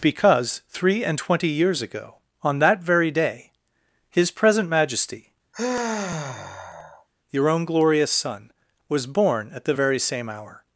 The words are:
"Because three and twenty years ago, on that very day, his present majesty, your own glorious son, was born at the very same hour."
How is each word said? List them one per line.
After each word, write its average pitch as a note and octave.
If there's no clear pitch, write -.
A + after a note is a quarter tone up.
"Because C#3+
three G3
and D#3+
twenty E3+
years D#3
ago, G#2+
on C#3+
that F3+
very E3+
day, C3+
his F3
present G#3+
majesty, C#3+
your C#3+
own E3
glorious D#3+
son, A2
was C3+
born C#3
at C3+
the D3+
very C3+
same A#2+
hour." G#2+